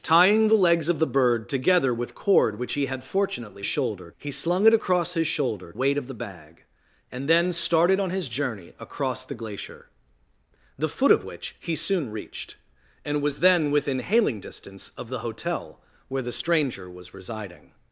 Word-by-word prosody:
Tying 195 +7 +5
the 220 - +5
legs 170 -5 +3
of 175 - +1
the 160 +1 +1
bird 120 -4 +1
together 135 0 +2
with 120 +1 -6
cord 150 - +2
which 125 - -3
he 140 -1 -1
had 130 -1 -6
fortunately 120 - -3
shoulder, 100 -9 +1
he 145 - -7
slung 175 +9 +3
it 225 - +8
across 180 -5 +1
his 165 -2 0
shoulder 110 - +1
weight 135 +5 0
of 145 - -3
the 135 - -8
bag, 90 -9 -11 0.5
and 130 +3 -6
then 170 +2 +3
started 170 +2 +4
on 190 -2 -2
his 185 -8 -1
journey 115 -8 -4
across - - -3
the - - -7
glacier, 110 -3 -8 0.9
the 155 +2 -1
foot 270 - +2
of - - +4
which - - -6
he 170 - -4
soon 165 - +4
reached, 110 - -6 0.5
and 145 0 -2
was 145 -1 -1
then 175 -5 +4
within 140 -3 0
hailing 205 - +1
distance 95 0 -6
of 120 - -9
the 130 -2 -4
hotel 115 -1 -4 0.3
where 135 0 -3
the 120 0 -6
stranger 140 - +1
was 90 +1 -13
residing. 100 -2 -8
140 Hz, 180 wpm, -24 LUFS, 115-170 Hz, 0.9 s, it